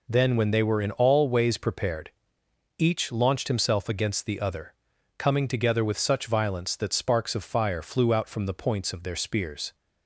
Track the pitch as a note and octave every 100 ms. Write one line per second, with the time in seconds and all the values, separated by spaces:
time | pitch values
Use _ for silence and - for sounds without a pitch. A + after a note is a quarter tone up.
0 | - A#2+ C3 A#2+ G#2+ A2 A2 G#2+ G#2 -
1 | B2 D3 C#3+ A#2+ A#2+ A2+ A#2 - F#2+ D#2+
2 | - _ _ _ _ _ _ - E3 E3+
3 | - A#2 B2 C#3 - A#2+ - G#2 - F#2+
4 | G#2+ - - G2 G2 E2+ D2+ _ _ _
5 | _ _ C#3+ C#3 C3+ A#2+ A#2 A2+ A2 G#2
6 | - C3+ - A2 G#2+ F#2 F#2 - G2+ -
7 | - A#2 - A2 - A#2+ G#2+ F2 - B2
8 | A#2+ A2 - A#2 F#2+ F#2 - G#2 - F2
9 | F2+ E2 - A2 E2+ D2 - _ _ _